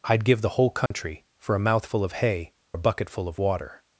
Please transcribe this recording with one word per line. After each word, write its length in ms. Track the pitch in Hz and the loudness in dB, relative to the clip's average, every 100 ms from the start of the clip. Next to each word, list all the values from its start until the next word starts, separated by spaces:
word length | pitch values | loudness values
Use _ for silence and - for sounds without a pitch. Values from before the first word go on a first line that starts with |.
I'd 220 | - 113 | 2 2
give 160 | 113 120 | 4 2
the 160 | 107 - | 2 2
whole 140 | 127 | 2
country 540 | - - - 82 78 _ _ | 2 -4 -4 -8 -12 _ _
for 160 | - | -2
a 60 | 101 | 0
mouthful 440 | 107 113 - 113 | 2 2 0 -2
of 100 | 95 | -2
hay 400 | - 120 92 82 _ _ | 0 0 0 -8 _ _
a 60 | 85 | 0
bucketful 500 | 110 - - - 90 | 0 0 -6 -6 -6
of 120 | 85 | -2
water!" 440 | 98 92 71 - _ | 0 0 -6 -16 _